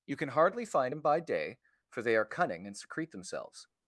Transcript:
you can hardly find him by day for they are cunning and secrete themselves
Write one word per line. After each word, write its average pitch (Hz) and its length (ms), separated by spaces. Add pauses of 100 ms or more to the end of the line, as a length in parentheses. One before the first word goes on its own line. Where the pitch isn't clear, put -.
you 139 100
can 143 140
hardly 185 360
find 135 280
him 151 100
by 151 200
day 95 380 (320)
for 123 120
they 113 140
are 107 80
cunning 101 420
and 101 100
secrete - 360
themselves - 560 (180)